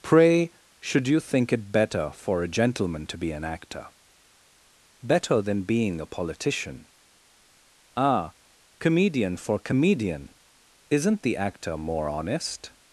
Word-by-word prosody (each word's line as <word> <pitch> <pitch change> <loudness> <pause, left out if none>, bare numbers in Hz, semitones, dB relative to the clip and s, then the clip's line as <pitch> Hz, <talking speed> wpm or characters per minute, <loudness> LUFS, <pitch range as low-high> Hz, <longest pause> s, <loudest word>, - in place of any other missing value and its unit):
"Pray 165 +1 +7 0.3
should 140 -3 0
you 155 +3 +5
think 130 -5 0
it 105 -4 -1
better 110 -9 +1
for 85 - -2
a 85 - -2
gentleman 90 -5 0
to - - -8
be 85 -1 -4
an 75 0 -9
actor?" 80 0 -9 1.2
"Better - - +3
than 100 -1 -2
being 105 -5 0
a - - -8
politician? - - -5 1.1
Ah, - - +2 0.5
comedian 165 - +2
for 105 +2 -2
comedian, 110 - +1 0.6
isn't 205 +9 +2
the - - 0
actor 95 -4 -5
more 80 -1 -4
honest?" 75 +2 -4
105 Hz, 125 wpm, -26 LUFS, -, 1.2 s, Pray